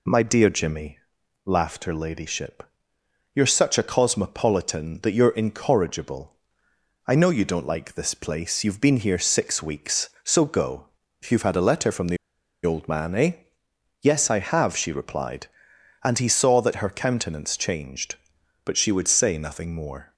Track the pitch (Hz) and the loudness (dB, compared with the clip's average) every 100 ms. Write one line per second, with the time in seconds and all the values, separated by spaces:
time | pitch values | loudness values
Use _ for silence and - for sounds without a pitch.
0 | - 117 113 120 104 - 80 78 76 - | 2 2 4 6 4 4 -4 -4 -10 -16
1 | _ _ _ _ - 90 80 - - 80 | _ _ _ _ -2 0 0 -6 -8 -6
2 | 80 80 78 - 71 _ - _ _ _ | -6 -8 -8 -8 -10 _ -20 _ _ _
3 | _ _ _ 139 131 - 151 - - - | _ _ _ 0 2 4 2 2 0 2
4 | 123 - 92 - 117 98 - 82 80 80 | 2 0 -4 0 2 2 0 -6 -8 -4
5 | 113 104 123 - 110 - - 120 85 - | -2 4 4 4 -4 -4 2 2 2 -4
6 | 76 67 69 _ _ _ _ _ _ _ | -10 -12 -12 _ _ _ _ _ _ _
7 | - 131 180 139 98 87 69 82 - - | 2 4 4 2 0 -2 -2 -6 -6 -8
8 | 80 - - 78 87 - 107 95 143 131 | -6 -6 -6 -6 -4 -2 -2 2 2 4
9 | 104 90 - - - - 78 73 - - | 2 0 2 0 0 -6 -6 -8 -4 -4
10 | - _ - - 147 - 67 65 - _ | -6 _ 0 2 2 0 -2 -6 -14 _
11 | _ _ - 117 101 90 95 156 110 - | _ _ 0 2 2 2 2 2 0 0
12 | 87 87 _ _ _ _ 85 80 - 78 | -2 -4 _ _ _ _ -2 -2 -4 -4
13 | 80 98 160 170 _ _ _ _ _ _ | -2 0 0 0 _ _ _ _ _ _
14 | 143 147 - 107 - 165 117 - - 69 | 2 2 2 0 2 2 2 -2 -4 -6
15 | - 76 62 67 - _ _ _ _ _ | -6 -6 -6 -8 -14 _ _ _ _ _
16 | 131 117 120 - 135 123 110 - 101 - | -2 0 0 2 4 4 2 -2 -6 -2
17 | 131 120 - 78 71 - - 82 67 69 | -2 -2 -4 -6 -6 -4 -4 -4 -8 -10
18 | - - _ _ _ _ - - 113 95 | -10 -12 _ _ _ _ -4 -2 0 0
19 | 87 - 117 80 76 73 82 82 73 67 | 2 2 2 0 -6 -8 -8 -6 -8 -10
20 | - | -14